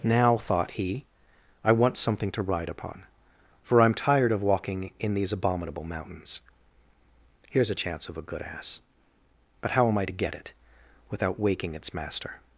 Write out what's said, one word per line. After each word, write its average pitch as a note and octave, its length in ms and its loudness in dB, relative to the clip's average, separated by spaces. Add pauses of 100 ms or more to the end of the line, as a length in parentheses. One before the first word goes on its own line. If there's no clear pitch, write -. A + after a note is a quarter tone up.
"Now," A#2 340 4
thought F2+ 340 0
he, G2+ 340 -4 (580)
"I A2 100 4
want A#2+ 220 4
something G#2 360 -2
to G#2+ 100 -4
ride F2 280 -2
upon, - 360 -12 (560)
for A#2+ 200 6
I'm A2+ 120 8
tired C3+ 380 4
of G#2 100 0
walking F#2+ 580 0
in G#2 140 0
these G2+ 180 0
abominable F2 520 -2
mountains. D#2+ 580 -10 (1040)
Here's A#2+ 240 2
a F#2+ 40 -2
chance E2 340 -6
of E2 80 -10
a D#2+ 60 -10
good D#2 180 -10
ass. - 380 -8 (800)
But - 120 -2
how B2 160 4
am G#2+ 80 2
I G2 80 0
to F#2 80 -8
get F#2 220 -4
it, - 180 -16 (580)
without G2 280 -2
waking F#2+ 360 0
its - 180 -8
master?" - 480 -8 (160)